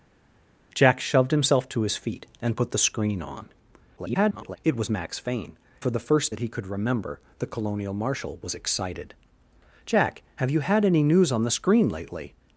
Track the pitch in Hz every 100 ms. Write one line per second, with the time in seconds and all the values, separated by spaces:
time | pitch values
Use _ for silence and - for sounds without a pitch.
0 | _ _ _ _ _ _ _ - 135 127
1 | - 131 131 151 135 135 - 117 107 -
2 | 120 - - _ 117 113 120 - - -
3 | 104 98 71 71 107 _ _ - _ _
4 | 90 127 214 - - 95 165 120 107 101
5 | 85 - - 123 - - _ _ 127 113
6 | - 151 - 104 117 - 95 98 110 123
7 | 87 - _ _ 123 - 104 104 101 101
8 | 117 135 82 71 - 85 - - 92 85
9 | - - _ _ _ _ _ _ - 220
10 | 120 - _ - 131 151 135 214 202 165
11 | 147 175 165 117 113 - - 226 147 80
12 | 87 85 71 _ _